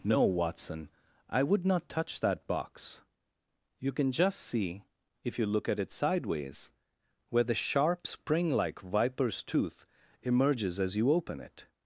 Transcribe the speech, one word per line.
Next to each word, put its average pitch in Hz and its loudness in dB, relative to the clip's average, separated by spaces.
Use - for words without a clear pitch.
No, 110 4
Watson, 85 -2
I 131 0
would 175 0
not 185 0
touch - -6
that 98 -2
box. - -6
You 135 -2
can 135 0
just 185 2
see 101 -2
if - -4
you 117 2
look 104 0
at 104 0
it 98 -2
sideways 107 -2
where 120 4
the 113 0
sharp 160 0
spring 165 0
like 92 0
viper's 113 0
tooth - -2
emerges 123 2
as 95 0
you 117 4
open 156 -2
it. - -16